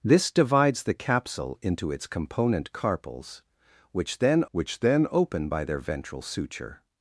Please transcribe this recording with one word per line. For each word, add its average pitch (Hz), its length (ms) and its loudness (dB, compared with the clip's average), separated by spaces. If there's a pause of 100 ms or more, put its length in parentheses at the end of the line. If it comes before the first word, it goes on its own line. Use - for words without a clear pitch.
This 147 280 4
divides 139 520 4
the 107 120 -2
capsule 78 680 -2
into 90 300 -2
its 71 160 -6
component 90 640 -2
carpels, - 720 -6 (480)
which - 260 -4
then 151 340 4
which - 280 -4
then 143 340 4
open 82 380 0
by 78 160 -2
their 71 160 -4
ventral 69 420 -8
suture. - 600 -8 (180)